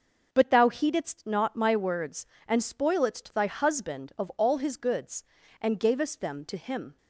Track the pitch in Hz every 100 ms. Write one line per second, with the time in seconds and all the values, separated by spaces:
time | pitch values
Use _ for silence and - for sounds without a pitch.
0 | _ _ _ - 262 247 240 - 302 330
1 | - - 214 208 220 226 220 220 185 175
2 | 151 - - _ - 233 220 - 294 359
3 | 247 - - 214 208 - 294 294 175 135
4 | 135 - 190 - 226 285 277 254 247 196
5 | 131 - _ _ _ _ 220 214 220 254
6 | 302 - 165 143 151 180 - 254 135 -